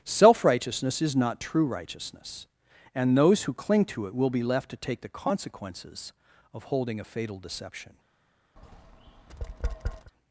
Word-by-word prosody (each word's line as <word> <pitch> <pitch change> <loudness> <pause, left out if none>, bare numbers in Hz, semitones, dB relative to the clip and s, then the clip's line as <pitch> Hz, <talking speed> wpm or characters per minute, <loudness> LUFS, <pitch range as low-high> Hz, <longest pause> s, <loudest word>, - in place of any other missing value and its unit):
Self 225 +3 +8
righteousness 125 +3 +1
is 155 -3 0
not 120 -3 +1
true 160 -1 +1
righteousness, 100 - -9 0.5
and 125 0 +3
those 175 +8 +6
who 140 - -4
cling 205 - +2
to 110 - -7
it 95 - -13
will 130 +1 +2
be 125 -1 -2
left 125 +2 -1
to - - -11
take - - -6
the - - -13
consequences - - -7 0.4
of - - -14
holding 125 -5 -3
a 100 - -11
fatal 115 -3 -8
deception. 90 -2 -12
125 Hz, 140 wpm, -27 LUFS, 115-145 Hz, 0.5 s, Self